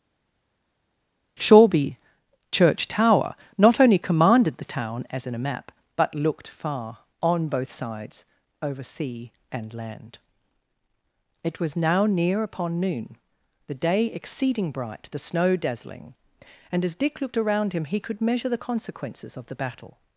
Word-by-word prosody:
Shoreby 180 Hz, -, +8 dB, 0.5 s
Church -, -, +4 dB
tower 220 Hz, -1 st, +3 dB, 0.2 s
not 225 Hz, +6 st, +7 dB
only 235 Hz, -8 st, +8 dB
commanded 175 Hz, -, +4 dB
the -, -, -9 dB
town, 120 Hz, +1 st, -6 dB
as 130 Hz, 0 st, -7 dB
in 125 Hz, -, -6 dB
a 120 Hz, +2 st, -6 dB
map, 140 Hz, -, -6 dB, 0.3 s
but 165 Hz, -1 st, +1 dB
looked 150 Hz, 0 st, -3 dB
far, 120 Hz, -7 st, -8 dB, 0.2 s
on 165 Hz, -1 st, +1 dB
both 130 Hz, -2 st, -4 dB
sides, 110 Hz, -4 st, -10 dB, 0.4 s
over 140 Hz, -2 st, -5 dB
sea 120 Hz, -4 st, -9 dB, 0.2 s
and 115 Hz, -3 st, -9 dB
land. 115 Hz, 0 st, -12 dB, 1.3 s
It 165 Hz, +1 st, -5 dB
was 160 Hz, -3 st, -3 dB
now 170 Hz, +5 st, +2 dB
near 190 Hz, +1 st, +1 dB
upon 175 Hz, -5 st, -5 dB
noon; 180 Hz, -12 st, -5 dB, 0.5 s
the 145 Hz, -, -7 dB
day 180 Hz, -, +1 dB
exceeding 230 Hz, -, -3 dB
bright, 120 Hz, -5 st, -9 dB
the 145 Hz, -, -6 dB
snow 180 Hz, +5 st, +1 dB
dazzling. 125 Hz, -10 st, -8 dB, 0.6 s
And 180 Hz, 0 st, -1 dB
as 175 Hz, -2 st, -3 dB
Dick 290 Hz, +4 st, -3 dB
looked 250 Hz, -3 st, -4 dB
around 210 Hz, -2 st, 0 dB
him, 170 Hz, -3 st, -3 dB
he 210 Hz, +8 st, -4 dB
could 215 Hz, +1 st, -9 dB
measure 240 Hz, +2 st, -1 dB
the 240 Hz, -, -1 dB
consequences 235 Hz, -2 st, -7 dB
of -, -, -13 dB
the -, -, -11 dB
battle. -, -, -9 dB
170 Hz, 145 wpm, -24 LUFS, 130-210 Hz, 1.3 s, Shoreby